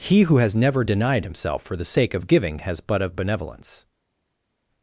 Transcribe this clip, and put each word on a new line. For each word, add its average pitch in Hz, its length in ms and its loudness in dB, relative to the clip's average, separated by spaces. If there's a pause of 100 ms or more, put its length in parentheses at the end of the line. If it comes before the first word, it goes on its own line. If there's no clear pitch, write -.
He 202 200 6
who 156 140 4
has 110 180 2
never 131 280 2
denied 110 440 0
himself 85 400 -6
for - 160 -10
the 85 80 -6
sake - 280 0
of 95 140 -6
giving 82 320 2
has 87 220 -8
but 98 200 -2
of 87 140 -4
benevolence. 92 720 -6 (960)